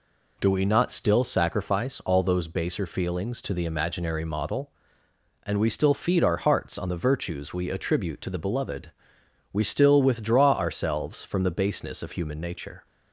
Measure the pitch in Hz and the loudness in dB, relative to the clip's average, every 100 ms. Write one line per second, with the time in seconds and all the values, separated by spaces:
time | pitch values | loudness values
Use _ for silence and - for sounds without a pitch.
0 | _ _ _ _ 98 95 98 107 - - | _ _ _ _ 2 2 2 2 2 0
1 | 107 107 127 - 85 104 - 101 127 - | 2 2 2 2 2 0 0 -2 -2 -6
2 | - 92 92 90 82 85 85 - 92 - | 2 2 4 0 0 -2 -2 -4 -4 -2
3 | 87 90 107 120 - 87 85 78 82 87 | -2 -2 -4 -6 -4 -2 -2 -2 -2 -2
4 | 85 80 80 76 73 117 143 _ _ _ | -4 -2 -4 -4 -4 -4 -8 _ _ _
5 | _ _ _ _ - 104 110 - 151 139 | _ _ _ _ -4 0 0 2 2 2
6 | - 180 104 85 151 117 - - 92 87 | 2 2 2 2 2 0 -2 -6 -4 0
7 | 123 135 - 73 71 90 90 90 - 147 | 0 0 -2 -6 -6 -4 -4 -4 -2 0
8 | 92 73 - 92 98 123 110 71 - _ | 0 -6 -6 -4 -2 -4 -4 -8 -10 _
9 | _ _ _ _ _ 104 110 - 143 143 | _ _ _ _ _ -2 0 4 6 6
10 | 131 117 107 120 143 123 87 - 85 76 | 4 0 2 4 4 4 0 0 -2 -2
11 | 73 - - 98 92 85 98 - 76 - | -4 -8 -4 0 0 0 -2 -2 -6 -6
12 | 82 - 78 78 85 87 - 73 _ _ | -6 -4 -4 -4 -6 -8 -10 -14 _ _
13 | _ | _